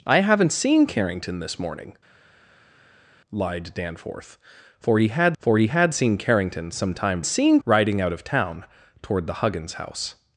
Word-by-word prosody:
"I - - +5
haven't 200 -5 +4
seen 290 - +4
Carrington 90 - -4
this 80 - -8
morning," - - -9 1.4
lied 90 -4 -6
Danforth, 85 -2 -10 0.4
for 115 -2 +2
he 110 0 +4
had 170 +5 +2
for 115 -2 +2
he 110 0 +4
had 170 +6 +2
seen 120 -7 +1
Carrington 95 -6 -1
some 95 0 -3
time 90 -1 -2
seen, 295 +2 +4
riding 105 -2 +3
out 90 -1 -1
of 85 -1 -9
town - - -3 0.4
toward - - -4
the - - -5
Huggins 80 -2 -4
house. - - -8
105 Hz, 155 wpm, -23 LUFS, -, 1.4 s, I